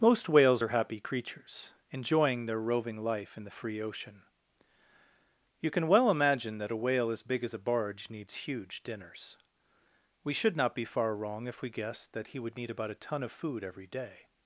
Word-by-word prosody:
Most 230 -2 +7
Whales 135 -7 +9
are 115 - +2
happy 110 -1 0
creatures, 125 +3 -5 0.2
enjoying 130 -2 +3
their 110 -1 -1
roving 115 -1 -1
life 110 -3 -3
in 110 - -10
the 100 - -12
free 110 0 -6
ocean. 105 -2 -7 1.4
You 160 -1 0
can 160 0 +1
well 220 +7 +8
imagine 140 - +4
that 105 0 -5
a 115 - -1
Whale 125 0 +2
as 115 - -3
big 130 -1 -1
as 120 -1 -3
a 115 - -6
barge 105 -2 -1
needs 105 -3 -8
huge - - -6
dinners. - - -8 0.8
We 145 - -2
should 220 -1 +3
not 125 -5 +2
be 120 - -1
far 110 -1 0
wrong 105 +3 -6
if 120 - -9
we 130 - -4
guessed 110 0 -5
that 110 0 -7
he 140 - -9
would 115 -1 -7
need 120 -1 -6
about 110 -1 -4
a - - -14
ton 145 -4 -3
of 120 - -7
food 125 -11 -5
every 95 0 -11
day. 130 +5 -9
115 Hz, 200 wpm, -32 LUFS, 110-130 Hz, 1.4 s, Whales